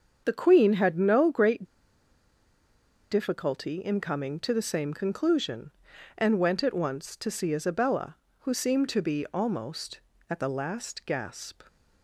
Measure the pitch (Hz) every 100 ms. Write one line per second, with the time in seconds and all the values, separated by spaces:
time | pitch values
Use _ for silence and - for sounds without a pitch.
0 | _ _ - - - 359 208 196 190 165
1 | 196 226 330 - 208 233 190 _ _ _
2 | _ _ _ _ _ _ _ _ _ _
3 | _ 208 214 180 151 135 - 165 - 202
4 | 175 143 139 151 - 226 - 170 143 151
5 | 196 196 320 330 - 113 151 _ _ -
6 | - - 220 208 175 185 277 - 151 135
7 | - - 220 - 175 151 180 170 254 196
8 | - - _ _ - 247 254 269 269 220
9 | 165 147 - 175 233 147 113 160 - -
10 | _ _ _ 170 135 135 143 226 - -
11 | - 139 101 - - - - _ _ _